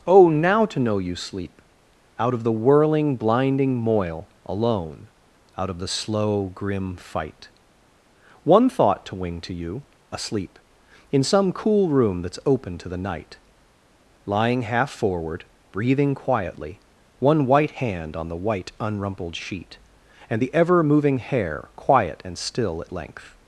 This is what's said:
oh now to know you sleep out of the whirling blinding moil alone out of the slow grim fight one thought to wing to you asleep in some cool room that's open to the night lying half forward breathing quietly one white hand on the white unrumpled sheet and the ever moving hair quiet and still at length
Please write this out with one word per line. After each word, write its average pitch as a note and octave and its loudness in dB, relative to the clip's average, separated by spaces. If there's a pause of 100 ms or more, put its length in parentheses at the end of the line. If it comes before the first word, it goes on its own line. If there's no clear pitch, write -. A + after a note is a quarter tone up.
oh F3+ 10
now F3+ 2
to G3+ -6
know A2+ 0
you F2+ -4
sleep - -12 (560)
out A#2+ 0
of A2+ -6
the A#2 2
whirling D3 4
blinding C3+ 2
moil G2+ 0 (180)
alone F#2+ -4 (460)
out F#2 -6
of F2+ -8
the F#2 -8
slow G#2+ -2
grim F#2+ -6
fight - -12 (920)
one G#3 6
thought A2+ 2
to - -12
wing E2+ -8
to F#2+ -12
you F2 -8 (280)
asleep - -8 (540)
in C#3 4
some G3 2
cool G#3 2
room G#2+ 2
that's F2 -10
open G#2 -2
to - -12
the F2 -6
night F2+ -8 (880)
lying A#2 0
half A#2+ 0
forward F2 -4 (240)
breathing C3+ 0
quietly G2 -4 (380)
one C#3+ 4
white C#3+ 4
hand E2+ -6
on E2 -6
the E2+ -6
white F#2+ -4
unrumpled G2 -6
sheet - -12 (500)
and A2+ 0
the B2+ -2
ever E3+ 4
moving C#3+ 4
hair F2 -4
quiet A#2 0
and F2+ -10
still E2+ -4
at - -12
length - -14 (120)